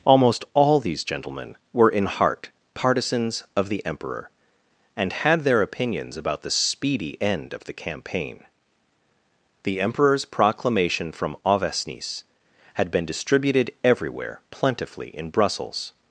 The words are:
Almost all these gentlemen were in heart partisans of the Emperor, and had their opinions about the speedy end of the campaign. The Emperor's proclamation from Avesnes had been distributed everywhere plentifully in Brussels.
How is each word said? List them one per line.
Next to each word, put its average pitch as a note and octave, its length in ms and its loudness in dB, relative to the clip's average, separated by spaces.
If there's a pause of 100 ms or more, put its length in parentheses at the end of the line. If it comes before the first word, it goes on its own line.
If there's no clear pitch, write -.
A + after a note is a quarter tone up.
Almost C3 480 6
all C#3+ 260 4
these D#2 240 -4
gentlemen C2+ 520 -8 (180)
were A2+ 160 8
in G2+ 160 2
heart - 440 0 (240)
partisans A#2+ 720 0 (120)
of G2+ 140 0
the G2+ 160 -4
Emperor, C2 460 -8 (640)
and F#2+ 180 -2
had D#3 300 0
their B2+ 180 4
opinions D#2+ 560 -4
about D2+ 260 -4
the C#2+ 60 -8
speedy A2 720 -4
end F#2 320 -2
of - 120 -14
the - 80 -12
campaign. C#2+ 680 -8 (1200)
The F#2+ 160 -2
Emperor's C#3 460 2
proclamation G#2 840 2
from D2+ 340 -6
Avesnes F2+ 800 -2 (520)
had F#2 140 0
been E2+ 160 0
distributed C3 680 0 (120)
everywhere B1+ 680 0
plentifully - 600 -4
in D#2+ 200 -8
Brussels. - 640 -2 (180)